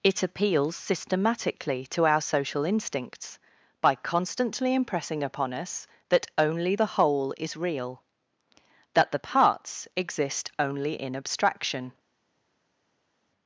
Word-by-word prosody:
It 195 Hz, -1 st, +4 dB
appeals 175 Hz, -5 st, +1 dB
systematically 185 Hz, -, -1 dB
to 165 Hz, +4 st, +3 dB
our 155 Hz, 0 st, +5 dB
social 145 Hz, -1 st, 0 dB
instincts, 165 Hz, -, -3 dB, 0.4 s
by -, -, +7 dB
constantly 235 Hz, -, -1 dB
impressing 175 Hz, -, -1 dB
upon 135 Hz, -2 st, -3 dB
us 170 Hz, +8 st, -6 dB, 0.2 s
that -, -, +5 dB
only 170 Hz, +5 st, +2 dB
the 215 Hz, +1 st, +1 dB
Whole 140 Hz, -2 st, +3 dB
is 160 Hz, 0 st, -6 dB
real; 135 Hz, -8 st, -4 dB, 0.9 s
that -, -, +6 dB
the -, -, -1 dB
Parts -, -, +2 dB
exist 150 Hz, -6 st, -2 dB
only 140 Hz, +1 st, -1 dB
in 135 Hz, -1 st, -6 dB
abstraction. 135 Hz, -4 st, -1 dB
155 Hz, 110 wpm, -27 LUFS, 140-185 Hz, 0.9 s, by